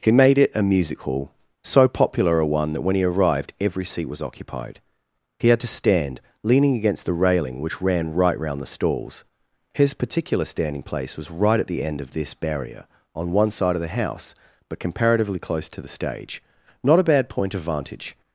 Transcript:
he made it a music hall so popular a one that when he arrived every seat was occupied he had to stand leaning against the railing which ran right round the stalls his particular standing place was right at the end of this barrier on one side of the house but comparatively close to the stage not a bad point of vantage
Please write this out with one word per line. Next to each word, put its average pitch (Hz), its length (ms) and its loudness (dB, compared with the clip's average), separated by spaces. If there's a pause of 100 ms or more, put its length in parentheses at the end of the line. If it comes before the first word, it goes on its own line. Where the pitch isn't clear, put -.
he 113 100 4
made 131 280 6
it 139 160 4
a 107 80 2
music 95 380 2
hall 69 320 -4 (300)
so 131 240 6
popular 92 520 0
a 80 80 0
one 76 260 0
that 78 80 -4
when 92 140 0
he 95 80 0
arrived 87 580 0
every 95 240 -2
seat 80 240 -4
was 76 120 -8
occupied 60 600 -10 (560)
he 120 120 4
had 117 120 4
to 120 80 -4
stand 78 540 0 (200)
leaning 135 320 4
against 107 300 0
the 92 80 -2
railing 85 480 2
which 78 220 -6
ran 85 320 0
right 87 260 2
round 73 220 -4
the 67 60 -8
stalls 64 580 -4 (480)
his 143 220 2
particular 117 500 -2
standing 76 380 -4
place 69 340 -6
was 78 140 -10
right 104 300 2
at - 60 -2
the 73 160 -4
end 73 200 -4
of 65 100 -12
this 78 220 -6
barrier 64 500 -6 (300)
on 85 180 -4
one 104 180 4
side 90 240 0
of 85 60 -2
the 85 160 -6
house 85 380 -6 (340)
but - 120 -10
comparatively 107 580 0
close 82 320 -6
to - 100 -12
the 69 160 -12
stage 57 460 -8 (420)
not 156 160 6
a 165 100 0
bad 139 200 2
point 98 240 -4
of 92 80 -4
vantage 73 560 -8 (180)